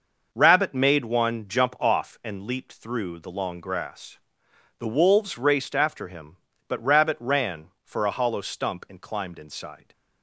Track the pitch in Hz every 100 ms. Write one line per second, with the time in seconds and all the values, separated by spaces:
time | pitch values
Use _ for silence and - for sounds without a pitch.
0 | _ _ _ 110 151 180 190 131 139 147
1 | 117 120 117 117 98 123 127 - 120 92
2 | - - 117 98 104 127 - - 110 123
3 | 95 85 90 92 92 87 92 90 73 -
4 | - - _ _ _ _ _ _ 113 120
5 | 180 202 208 - 135 143 - 143 151 -
6 | 95 87 76 87 _ _ _ 120 120 147
7 | 156 - 120 143 110 80 80 _ _ 113
8 | 104 107 123 110 - - 123 90 - 92
9 | - 104 95 87 76 - 78 73 _ _
10 | _ _